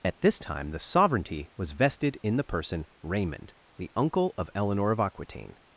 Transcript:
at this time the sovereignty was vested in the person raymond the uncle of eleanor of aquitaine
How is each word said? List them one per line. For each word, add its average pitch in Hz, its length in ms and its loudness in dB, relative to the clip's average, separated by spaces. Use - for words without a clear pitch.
at - 180 0
this 214 180 4
time - 320 -6
the - 80 -6
sovereignty 107 800 2
was 85 140 -4
vested 135 500 2
in 107 140 2
the 139 80 0
person 82 420 -2
raymond 87 520 -2
the 92 180 -8
uncle 180 420 2
of 85 160 -2
eleanor 101 380 2
of 110 80 2
aquitaine 65 560 -4